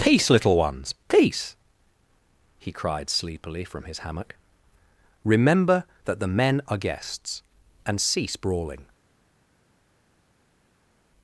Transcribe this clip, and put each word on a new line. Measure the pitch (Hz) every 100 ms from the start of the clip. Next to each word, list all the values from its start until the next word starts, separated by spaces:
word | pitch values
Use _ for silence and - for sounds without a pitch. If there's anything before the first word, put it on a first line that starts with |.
"Peace, | 277 269 -
little | 117 107 87
ones, | 78 65 65 - _
peace!" | 415 294 - - - _ _ _ _ _ _ _ _ _ _
he | -
cried | - 87 76 71
sleepily | - 85 80 85 82
from | 90 73
his | 85 80
hammock. | 85 80 - - _ _ _ _ _ _ _ _
"Remember | 107 110 127 180 180 180 - _ -
that | 98
the | 98
men | 98 131 139 139
are | 104
guests, | 95 76 - - - - _ _ _ _ -
and | 104
cease | - 190 - -
brawling. | 98 90 80 69 69 _ _ _ _ _ _ _ _ _ _ _ _ _ _ _ _ _ _ _ _ _ _ _